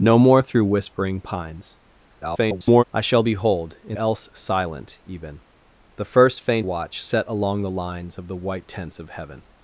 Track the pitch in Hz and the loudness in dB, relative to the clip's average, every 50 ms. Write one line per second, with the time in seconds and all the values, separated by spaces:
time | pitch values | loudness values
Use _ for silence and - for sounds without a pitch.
0 | 95 113 113 117 123 131 131 131 131 - - 117 107 98 101 101 98 - _ - | 6 6 8 8 8 8 8 6 4 2 2 2 2 4 2 0 -2 -4 _ -6
1 | 95 95 95 92 - - 104 90 82 80 80 82 - - - _ _ _ _ _ | -4 -4 -4 -6 -8 -8 -8 -8 -8 -10 -14 -14 -16 -18 -20 _ _ _ _ _
2 | _ _ _ _ - - - - 113 110 101 92 - - 117 120 120 _ - 113 | _ _ _ _ -8 -6 -2 0 0 0 0 0 4 6 6 6 6 _ -2 -4
3 | 107 - 131 117 110 117 110 92 101 110 98 87 82 82 - - _ - 110 101 | 0 2 2 2 2 0 -2 0 2 0 0 0 -2 -8 -14 -20 _ -10 -8 -4
4 | 113 110 110 - - - _ - - - 98 95 92 85 78 69 - - - _ | -2 -2 -2 -4 -8 -14 _ -14 -6 -2 -2 -2 -2 -4 -6 -10 -14 -16 -20 _
5 | _ - 92 82 80 76 73 76 _ _ _ _ _ _ _ _ _ _ _ - | _ -14 -14 -12 -12 -14 -16 -18 _ _ _ _ _ _ _ _ _ _ _ -10
6 | 104 - - 127 127 131 - - - - 117 113 107 92 90 82 80 - - - | -10 2 6 6 6 6 4 -2 -2 -2 0 0 -2 -2 -4 -6 -6 -8 -10 -10
7 | - - - 110 - - 113 104 101 98 101 104 101 95 92 92 87 90 90 87 | -6 -2 -2 -2 -2 -2 -2 -2 0 0 0 -2 -4 -4 -4 -6 -6 -6 -8 -10
8 | 90 87 - - 90 87 95 90 90 95 95 92 - - - - 87 78 - - | -10 -12 -14 -14 -12 -10 -10 -8 -6 -6 -6 -6 -10 -12 -12 -12 -12 -12 -12 -14
9 | 80 80 - - 80 73 69 64 _ _ _ _ | -16 -16 -14 -14 -14 -14 -16 -20 _ _ _ _